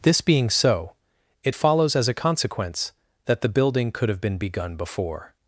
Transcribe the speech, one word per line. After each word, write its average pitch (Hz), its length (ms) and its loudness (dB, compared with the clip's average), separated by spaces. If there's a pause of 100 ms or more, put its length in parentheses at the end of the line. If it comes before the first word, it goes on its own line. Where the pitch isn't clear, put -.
This 165 180 2
being 135 280 4
so, 95 440 0 (500)
it 135 120 -2
follows 156 440 2
as 120 100 2
a 123 60 0
consequence 113 800 -4 (320)
that 120 160 0
the 117 80 0
building 127 420 2
could 110 180 -2
have 98 120 -2
been 98 160 -2
begun 90 400 -6
before. 85 560 -6 (160)